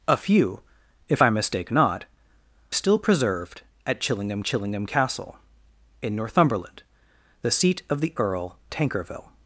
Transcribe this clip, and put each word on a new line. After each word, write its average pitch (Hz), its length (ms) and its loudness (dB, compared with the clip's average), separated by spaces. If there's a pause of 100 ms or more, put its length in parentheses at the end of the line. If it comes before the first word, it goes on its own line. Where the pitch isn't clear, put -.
A 147 100 4
few, 127 440 2 (480)
if 139 140 4
I 127 80 8
mistake 107 420 -2
not, 113 340 0 (680)
still 208 260 2
preserved 117 640 0 (240)
at 131 140 -2
Chillingham 101 440 -4
Chillingham 101 440 -4
Castle, - 520 -4 (640)
in 98 120 -4
Northumberland, 110 680 0 (600)
the - 80 0
seat 185 400 0
of 143 100 -2
the 156 160 -4
Earl 92 420 -4 (120)
Tankerville. - 640 -6 (140)